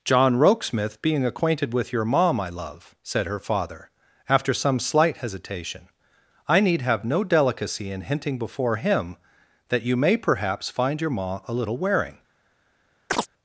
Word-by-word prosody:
'John 130 -1 +5
Rokesmith 115 - +2
being 155 -4 +1
acquainted 145 0 0
with 125 0 -2
your 110 -3 0
Ma, 170 +9 +4
my 95 -3 -3
love,' 85 -1 -12
said - - -2
her - - -4
father, - - -4 0.4
after 135 0 +3
some 135 0 +1
slight 155 +6 +3
hesitation, 95 -6 -8 0.6
'I 170 +5 +6
need 175 -6 +3
have 120 -2 0
no 150 - +1
delicacy 135 - +1
in 95 -1 -7
hinting 145 +1 -4
before 115 0 -2
him 105 - -1 0.5
that 120 -2 0
you 125 +1 +1
may 155 - +4
perhaps 100 - -1
find 135 +4 -1
your 160 0 -1
Ma 95 -6 -4
a 115 - -6
little 120 -1 -2
wearing. 195 +5 0
125 Hz, 155 wpm, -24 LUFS, 110-155 Hz, 0.6 s, I